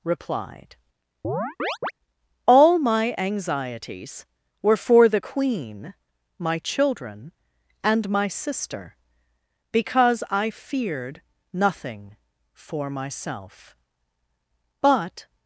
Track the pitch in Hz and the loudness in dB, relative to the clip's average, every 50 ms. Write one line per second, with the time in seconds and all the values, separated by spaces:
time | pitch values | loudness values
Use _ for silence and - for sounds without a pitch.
0 | _ 165 170 - - - 156 117 98 - - - - _ - _ _ _ _ _ | _ -2 -4 -4 -4 -6 -6 -6 -6 -8 -14 -18 -20 _ -20 _ _ _ _ _
1 | _ _ _ _ - 330 427 508 659 762 932 _ 508 - - - - - _ _ | _ _ _ _ -8 -6 -4 -4 -6 -8 -8 _ -8 -8 -6 -8 -10 -12 _ _
2 | _ _ _ _ _ _ _ _ _ - 247 269 294 330 359 339 294 240 220 220 | _ _ _ _ _ _ _ _ _ 6 8 10 10 8 6 4 2 2 2 2
3 | 220 240 - - 185 196 208 202 180 175 151 139 131 127 120 113 - - 101 92 | 0 -2 -2 -4 -4 -4 -4 -4 -4 -4 -4 -4 -4 -6 -8 -10 -10 -10 -12 -12
4 | 98 - - - - _ _ _ _ _ _ _ - 208 220 202 - - 240 233 | -12 -14 -16 -20 -20 _ _ _ _ _ _ _ 2 2 2 2 4 6 8 8
5 | 233 220 220 208 - - - 269 277 269 240 180 131 110 104 101 110 147 - _ | 8 8 4 0 -2 -4 -4 -2 -2 0 -2 -2 -4 -8 -10 -12 -12 -14 -16 _
6 | _ _ _ _ _ _ _ _ 175 160 165 165 - - - - 285 285 247 - | _ _ _ _ _ _ _ _ -4 -2 -2 -2 -4 -6 0 0 0 0 0 -4
7 | 127 110 101 104 117 165 _ _ _ _ _ _ _ _ _ _ - 214 220 226 | -8 -12 -12 -12 -16 -18 _ _ _ _ _ _ _ _ _ _ 0 0 2 2
8 | 202 196 202 202 202 196 - - - 294 277 - - - - 101 92 87 _ _ | 0 0 0 0 -2 -2 -6 -8 -8 -8 -6 -6 -8 -8 -10 -10 -10 -14 _ _
9 | _ _ _ _ _ _ _ _ _ _ _ _ _ _ - 226 - - - 262 | _ _ _ _ _ _ _ _ _ _ _ _ _ _ -2 -2 -2 2 2 4
10 | 247 240 240 220 - - 208 196 214 220 - - - - - 269 240 196 156 131 | 4 4 2 0 -4 -4 -4 -2 -2 -4 -8 -10 -12 -6 -6 -4 -4 -4 -6 -6
11 | 123 127 151 - _ _ _ _ _ _ - 180 196 196 - - - 131 110 101 | -8 -10 -12 -16 _ _ _ _ _ _ -2 0 0 0 0 -2 -10 -12 -12 -12
12 | 101 101 104 _ _ _ _ _ _ _ _ _ - - 170 151 143 139 139 135 | -16 -20 -20 _ _ _ _ _ _ _ _ _ -14 -8 -8 -6 -6 -6 -6 -6
13 | 131 139 - - - 165 135 104 95 92 - - - - _ _ _ _ _ _ | -8 -8 -10 -10 -10 -10 -10 -10 -12 -16 -20 -20 -20 -20 _ _ _ _ _ _
14 | _ _ _ _ _ _ _ _ _ _ _ _ _ _ _ _ - 285 277 220 | _ _ _ _ _ _ _ _ _ _ _ _ _ _ _ _ 2 2 2 2
15 | 165 185 _ - - _ _ _ _ | 0 -6 _ -16 -20 _ _ _ _